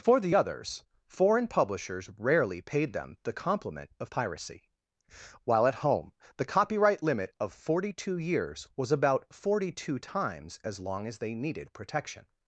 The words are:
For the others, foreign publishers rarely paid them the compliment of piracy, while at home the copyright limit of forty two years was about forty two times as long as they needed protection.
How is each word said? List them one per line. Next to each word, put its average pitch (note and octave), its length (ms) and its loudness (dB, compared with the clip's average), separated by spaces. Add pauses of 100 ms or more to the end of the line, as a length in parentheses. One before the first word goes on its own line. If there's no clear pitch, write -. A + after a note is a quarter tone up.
For B3 160 8
the F#3 160 2
others, F#2+ 520 0 (220)
foreign A3 380 4
publishers G2 600 -2 (100)
rarely A2 440 2
paid D3 320 -2
them C#2+ 300 -8
the A#2 100 -4
compliment G2 560 -4 (100)
of B2+ 140 -10
piracy, - 580 -6 (760)
while A2+ 200 4
at C3 160 2
home F#2+ 320 0 (240)
the B2+ 80 -2
copyright G#3 560 4
limit A#2+ 380 0
of G#2 120 -2
forty F#3 420 -2
two F#3 260 -6
years C3+ 580 -2
was C3 140 -2
about C#3 420 4
forty G3+ 380 -2
two - 280 -6
times G2+ 680 -6
as G2 160 -6
long F#2+ 260 -6
as A#2 140 -10
they A2+ 160 -6
needed A#2 380 -6
protection. - 520 -8 (220)